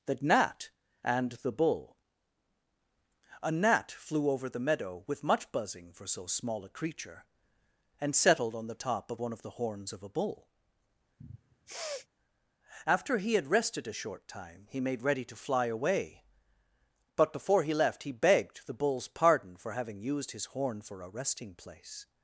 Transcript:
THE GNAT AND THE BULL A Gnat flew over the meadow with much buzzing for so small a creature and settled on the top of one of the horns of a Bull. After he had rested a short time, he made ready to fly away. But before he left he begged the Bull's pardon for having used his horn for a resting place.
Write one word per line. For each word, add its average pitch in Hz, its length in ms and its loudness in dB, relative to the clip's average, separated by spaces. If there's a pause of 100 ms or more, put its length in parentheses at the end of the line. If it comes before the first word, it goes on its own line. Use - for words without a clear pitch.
THE 135 120 0
GNAT - 520 4 (320)
AND 123 300 2 (100)
THE 127 80 0
BULL 107 440 0 (1500)
A 160 80 0
Gnat 170 400 2
flew 147 400 0
over 131 180 -2
the 120 100 -4
meadow 117 460 -2
with - 180 -4
much 190 280 0
buzzing 92 420 -6
for 95 140 -12
so 92 180 -6
small 110 400 -4
a 95 40 -16
creature 107 560 -10 (760)
and 143 160 0
settled 123 400 4
on 113 120 -6
the 113 120 -10
top 117 320 -2
of 113 100 -6
one 117 140 -4
of 110 80 -10
the - 160 -12
horns 104 380 -4
of 95 80 -14
a 101 60 -14
Bull. 180 400 -4 (2250)
After 185 300 2
he 214 200 0
had 147 120 0
rested 175 400 0
a 104 60 -6
short - 340 -8
time, 92 400 -14
he 135 140 -4
made 127 200 -2
ready 135 220 0
to 113 120 -12
fly 123 320 2
away. 117 560 0 (920)
But 156 160 6
before 185 320 4
he 156 100 0
left 151 300 2
he 143 80 -6
begged 123 540 4
the 135 80 -8
Bull's 131 340 0
pardon 120 480 4
for 110 160 -8
having 110 300 -6
used 139 300 -4
his 107 140 -8
horn 127 360 -4
for 95 200 -12
a 90 60 -10
resting 110 460 -6
place. - 540 -16 (160)